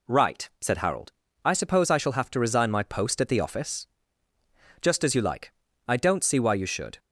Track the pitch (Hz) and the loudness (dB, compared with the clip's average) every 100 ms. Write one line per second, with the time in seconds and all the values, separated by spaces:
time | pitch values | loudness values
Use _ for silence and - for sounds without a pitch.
0 | - 127 107 - - _ - 95 90 64 | 2 2 2 -2 -16 _ -2 0 -2 -4
1 | - _ _ _ 151 185 196 185 175 151 | -12 _ _ _ -2 -2 2 2 4 2
2 | 147 131 123 127 117 120 117 104 101 - | 0 -2 -2 -2 2 2 2 0 -2 -4
3 | 107 - 131 120 76 - 147 - - _ | -4 -2 0 0 -2 -6 -8 -10 -12 _
4 | _ _ _ _ _ _ - - - 135 | _ _ _ _ _ _ -20 -2 -2 2
5 | 147 127 98 67 - _ _ _ - 123 | 2 2 0 -4 -12 _ _ _ -4 2
6 | 180 190 - 139 113 101 95 - 60 - | 2 2 2 2 2 0 -2 -6 -10 -16
7 | _ | _